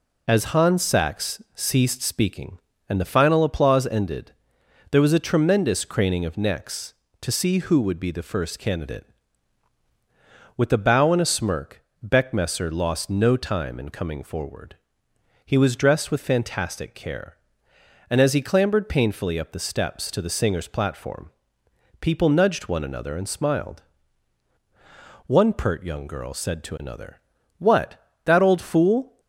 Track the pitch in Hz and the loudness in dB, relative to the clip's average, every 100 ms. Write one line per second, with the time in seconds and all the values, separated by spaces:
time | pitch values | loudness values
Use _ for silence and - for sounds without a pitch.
0 | _ _ - 113 - 160 170 180 - 104 | _ _ 2 2 2 2 4 2 2 0
1 | 76 - - - - - - 135 127 - | 0 -4 -10 -10 -16 -8 -2 2 0 -2
2 | - - 101 - 65 - _ _ _ 98 | -6 -2 -2 -2 -14 -16 _ _ _ -2
3 | - 131 147 160 156 - 139 135 131 110 | 0 2 4 4 0 2 4 4 2 -2
4 | 95 65 - _ _ _ _ _ _ 143 | -2 -6 -10 _ _ _ _ _ _ 4
5 | 147 160 - 165 160 202 151 92 - - | 4 2 2 2 4 2 2 -2 -4 0
6 | 95 90 85 104 104 82 - - - _ | 0 0 -2 -2 -4 -4 -8 -14 -14 _
7 | _ _ - - 180 185 - 160 101 85 | _ _ -6 -2 0 0 2 2 2 -2
8 | 92 82 - 104 82 - - 90 71 - | -4 -6 -6 -4 -4 -4 -4 -4 -4 -12
9 | _ _ _ _ _ _ _ _ _ _ | _ _ _ _ _ _ _ _ _ _
10 | _ _ _ - - - 120 120 101 123 | _ _ _ -20 -16 -4 0 2 4 4
11 | 151 175 165 - 113 80 69 - _ _ | 4 4 0 -2 -2 -2 -6 -20 _ _
12 | 107 131 - 107 85 - 85 80 85 82 | 2 2 2 -2 -2 -4 -4 -2 -2 -4
13 | - 98 113 127 - 95 67 62 69 - | -4 0 2 2 -2 -6 -6 -10 -12 -8
14 | 85 73 - 80 69 67 76 - _ _ | -6 -6 -8 -8 -8 -12 -20 -20 _ _
15 | _ _ _ _ - 135 135 123 139 151 | _ _ _ _ 0 2 2 4 2 2
16 | - 147 - 127 117 - 85 - 65 - | -2 -6 -2 -2 -2 -6 -8 -8 -14 -12
17 | 85 64 - _ _ _ _ _ _ _ | -10 -10 -12 _ _ _ _ _ _ _
18 | _ 123 135 139 135 190 202 214 208 147 | _ 4 4 2 2 2 2 0 0 0
19 | 113 - 95 82 80 90 - - 82 - | 0 0 -4 -4 -6 -8 -6 -4 -4 -6
20 | - - 85 - 113 90 - - 101 - | -8 -8 -6 -2 0 0 -4 -4 -4 -6
21 | - - - _ _ _ _ _ _ _ | -12 -12 -16 _ _ _ _ _ _ _
22 | - 160 165 151 196 170 - 82 69 64 | -4 2 2 4 2 0 -4 -4 -4 -8
23 | 64 80 95 - 147 127 - - _ _ | -8 -8 -8 -4 -2 -2 -6 -14 _ _
24 | _ _ _ _ _ _ _ _ - - | _ _ _ _ _ _ _ _ -20 -20
25 | - - - 139 220 - 110 82 87 73 | -20 -20 2 4 4 2 -2 -2 -6 -8
26 | 71 73 62 - - 82 - 76 69 55 | -10 -10 -10 -6 -6 -6 -8 -10 -10 -12
27 | 50 - _ _ _ _ 190 196 - - | -16 -20 _ _ _ _ 2 4 2 -12
28 | _ _ - 175 190 185 - 160 180 240 | _ _ 2 6 6 2 2 2 4 2
29 | 262 _ | -2 _